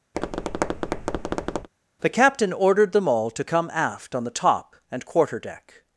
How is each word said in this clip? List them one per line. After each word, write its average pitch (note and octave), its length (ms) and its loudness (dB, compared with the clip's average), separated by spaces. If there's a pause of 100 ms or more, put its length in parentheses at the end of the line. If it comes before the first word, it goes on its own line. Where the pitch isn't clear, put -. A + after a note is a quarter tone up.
(2000)
The D#3+ 80 0
captain B3 460 2
ordered F#3+ 380 4
them G3+ 140 2
all A2+ 240 2
to C#3+ 140 -6
come E3+ 300 0
aft C#3+ 400 -4
on A#2+ 100 -2
the A#2+ 60 -4
top - 480 0 (140)
and - 120 -6
quarter C#3 360 0
deck. - 420 -16 (140)